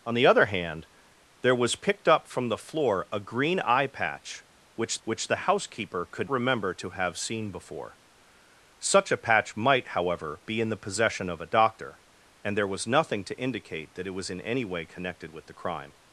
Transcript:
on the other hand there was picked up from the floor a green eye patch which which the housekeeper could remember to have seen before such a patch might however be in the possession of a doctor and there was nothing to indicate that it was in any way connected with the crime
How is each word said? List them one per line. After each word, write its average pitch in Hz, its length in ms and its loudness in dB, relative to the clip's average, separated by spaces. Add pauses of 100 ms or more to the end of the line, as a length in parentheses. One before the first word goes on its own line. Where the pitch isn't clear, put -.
on 117 100 -2
the 123 100 6
other 208 200 10
hand 85 420 -4 (540)
there 127 140 6
was 120 200 2
picked - 320 -2
up 156 200 6
from 123 220 -2
the 104 80 0
floor 113 540 0
a 107 80 -4
green 139 400 -2
eye 127 280 2
patch - 560 -8 (320)
which - 280 -4
which - 240 -4
the - 200 0
housekeeper 104 580 -2
could 113 260 -8
remember 120 440 0
to 92 160 -10
have 90 260 -4
seen 110 340 -6
before 76 460 -12 (840)
such - 320 4
a 120 60 2
patch 110 400 2
might 127 320 2
however 87 580 -2
be 113 140 -4
in 110 80 -2
the 107 80 -4
possession 104 520 -2
of 82 120 -8
a 80 60 -10
doctor 110 540 2 (440)
and 104 120 -2
there 104 100 2
was 95 200 -4
nothing 120 380 0
to - 140 -10
indicate 101 560 -8
that 92 120 -8
it 95 80 -8
was 95 160 -6
in 92 100 -6
any 123 220 -4
way 90 220 -6
connected 87 460 -10
with 78 160 -16
the 80 60 -20
crime 73 420 -8 (180)